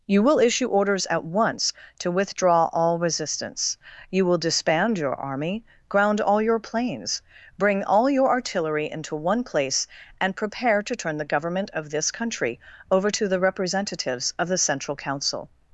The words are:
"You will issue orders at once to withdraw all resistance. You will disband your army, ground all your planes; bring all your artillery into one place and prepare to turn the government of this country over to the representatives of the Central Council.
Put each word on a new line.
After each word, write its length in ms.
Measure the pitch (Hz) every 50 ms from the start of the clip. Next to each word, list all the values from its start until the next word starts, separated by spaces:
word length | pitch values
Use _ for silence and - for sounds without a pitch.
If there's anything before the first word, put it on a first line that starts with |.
| _
"You 160 | - 196 202 214
will 160 | 277 311 262
issue 280 | 226 240 - - 262
orders 380 | - - 196 202 196 202 185 - -
at 160 | 170 165 -
once 480 | 165 165 208 226 170 - - - - - - - - _
to 120 | _ - 180
withdraw 600 | 175 185 202 - - - 185 180 170 170 165 -
all 260 | - 170 165 170 170
resistance. 800 | 170 175 170 160 - 156 147 - - 120 - - - - - - _ _ - - - - -
You 140 | - 185 190
will 140 | 175 175
disband 600 | 170 160 165 151 - - 175 160 160 190 233 226
your 160 | 180 147 131 -
army, 520 | - - 139 135 135 151 170 196 226 - _ - _ _ _
ground 320 | - 202 202 208 208 208
all 200 | - - 202 214
your 160 | 220 226 226
planes; 640 | 220 220 - - 226 247 240 147 110 92 - - - _ _ - - - - _
bring 260 | - 185 208 202 196 190
all 260 | - 190 208 247 277
your 200 | 285 262 269 240
artillery 600 | 247 254 247 - - 190 160 156 151 151 151 156
into 240 | - 160 156 - 160
one 300 | 151 151 175 208 240 247
place 440 | - - 156 139 131 - - - _ - - - - -
and 200 | _ 185 190 190
prepare 440 | - - 208 - - 233 240 208 208 208
to 120 | - -
turn 220 | - - 165 151
the 120 | 151 151 -
government 400 | 160 147 156 170 175 185 202 - -
of 160 | 165 156 147
this 220 | 151 147 143 -
country 500 | - - 233 233 - - 147 120 113 - - - - - - -
over 200 | 190 190 190 208
to 180 | 202 - 220
the 120 | 190 185 180
representatives 920 | 185 190 190 - 190 175 175 190 202 - 185 - - 135 127 123 123 - - -
of 80 | 175
the 100 | 170 185
Central 380 | 175 - - 143 139 - - 143
Council. 540 | - - 151 135 143 - - - 101 - - _ _ _ _